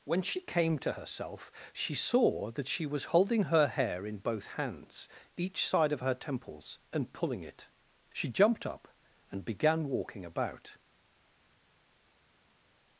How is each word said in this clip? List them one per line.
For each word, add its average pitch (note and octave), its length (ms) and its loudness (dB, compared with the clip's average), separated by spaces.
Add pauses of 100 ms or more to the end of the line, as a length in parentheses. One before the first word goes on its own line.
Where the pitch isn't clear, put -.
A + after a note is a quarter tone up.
When F3 200 2
she - 180 -2
came E3 380 2
to - 140 0
herself, F2+ 600 -8 (220)
she - 200 -6
saw A#2 600 2
that C3 160 -4
she - 180 -4
was C#3+ 240 -4
holding G3 340 4
her D3+ 220 6
hair G#2 400 -2
in G#2+ 120 -6
both A2 400 -4
hands, G#2 500 -6 (280)
each - 300 -2
side D#3 240 4
of C#3 80 0
her C3 160 0
temples, - 640 -8 (140)
and D3 180 -2
pulling A#2+ 320 -2
it. - 240 -14 (460)
She - 160 -4
jumped A3 360 4
up, - 220 -6 (440)
and G2 140 -6
began D3+ 440 2
walking G#2 360 -4
about. F2 520 -6 (2250)